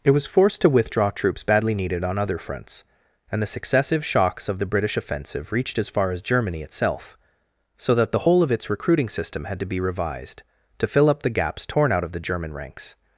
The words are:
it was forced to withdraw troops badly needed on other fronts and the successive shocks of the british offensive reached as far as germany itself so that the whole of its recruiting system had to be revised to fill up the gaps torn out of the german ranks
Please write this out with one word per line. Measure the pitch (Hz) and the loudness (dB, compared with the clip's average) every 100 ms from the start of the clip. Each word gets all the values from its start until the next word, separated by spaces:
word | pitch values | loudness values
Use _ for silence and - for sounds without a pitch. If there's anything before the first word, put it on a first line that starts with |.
it | 143 | 4
was | 143 | 4
forced | - - 202 - | 4 4 4 4
to | 170 | 4
withdraw | 127 - - 101 | 4 2 0 0
troops | - 98 85 | 2 -2 0
badly | - 107 110 | 2 2 2
needed | 104 92 87 | -2 -2 -2
on | 90 101 | -2 -2
other | 101 82 | -2 -4
fronts | - 67 - - _ _ _ _ _ | -6 -10 -10 -18 _ _ _ _ _
and | 107 | -4
the | 107 | -2
successive | - - 131 135 156 | -4 2 2 2 -2
shocks | - 117 92 - - | 0 2 2 0 -6
of | 95 | -4
the | |
british | 98 104 104 - | 0 0 0 -4
offensive | - 71 71 71 78 | -4 -8 -6 -8 -4
reached | 113 127 - | -4 -2 -4
as | 101 | -2
far | - 95 | -2 -2
as | 90 | -2
germany | - 123 107 82 | 0 0 0 -6
itself | 76 - 107 69 - - _ _ _ _ _ _ | -6 -2 -2 -2 -12 -20 _ _ _ _ _ _
so | - | 0
that | 120 113 | 2 2
the | - | 2
whole | 165 180 | 4 4
of | 156 | 4
its | 117 - | 0 -2
recruiting | 104 - 165 117 | -2 2 2 2
system | - 82 - | -4 -6 -6
had | 73 95 | -6 -6
to | |
be | 92 92 | -4 -2
revised | 92 90 82 65 65 - _ _ _ _ | -2 -2 -4 -6 -12 -18 _ _ _ _
to | 107 | 0
fill | 143 151 | 4 4
up | 147 | 2
the | 127 107 | -2 -2
gaps | 78 - - | -4 -6 -4
torn | - 147 | 0 2
out | 90 | 0
of | 87 | -2
the | 87 | -6
german | 82 90 80 | -4 -4 -4
ranks | 73 67 - - - _ | -8 -12 -14 -18 -18 _